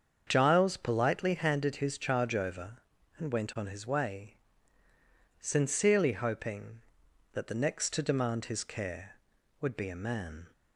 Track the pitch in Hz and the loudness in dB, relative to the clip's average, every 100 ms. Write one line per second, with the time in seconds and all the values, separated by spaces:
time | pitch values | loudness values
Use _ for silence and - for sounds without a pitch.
0 | _ _ - 131 139 170 190 - - 113 | _ _ 0 4 6 6 4 0 -2 2
1 | 127 170 185 175 160 143 139 135 143 - | 2 2 0 0 0 2 0 0 -4 -2
2 | - 127 120 113 92 90 92 120 _ _ | 0 0 2 0 -2 -6 -14 -16 _ _
3 | _ - 160 120 107 - 101 101 110 143 | _ -8 -2 -2 -2 -4 -6 -8 -4 -2
4 | 123 98 107 _ _ _ _ _ _ _ | -2 -6 -14 _ _ _ _ _ _ _
5 | _ _ _ _ - 147 135 - 208 208 | _ _ _ _ 0 2 2 2 4 6
6 | 156 98 120 107 117 101 107 113 _ _ | 4 2 -2 -2 -6 -8 -12 -16 _ _
7 | - _ _ - - 110 143 - - - | -20 _ _ -8 -4 -2 -2 -2 -4 -2
8 | 147 135 120 117 - 110 - - 95 85 | 0 2 2 0 -4 -6 -6 -6 -6 -6
9 | 95 - _ _ _ _ 143 110 95 87 | -14 -20 _ _ _ _ -6 -4 -6 -4
10 | 107 117 85 78 87 _ _ | -4 -4 -6 -10 -14 _ _